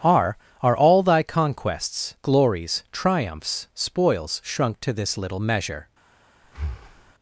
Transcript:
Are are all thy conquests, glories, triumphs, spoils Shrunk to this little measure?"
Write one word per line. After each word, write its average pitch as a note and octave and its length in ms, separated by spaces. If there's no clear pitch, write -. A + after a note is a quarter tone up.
Are A#2+ 320
are B2 160
all F3 260
thy E3 200
conquests, - 960
glories, A#2+ 680
triumphs, A#2 840
spoils B2+ 720
Shrunk A#2+ 340
to B2+ 140
this G2+ 240
little F#2+ 240
measure?" G2+ 480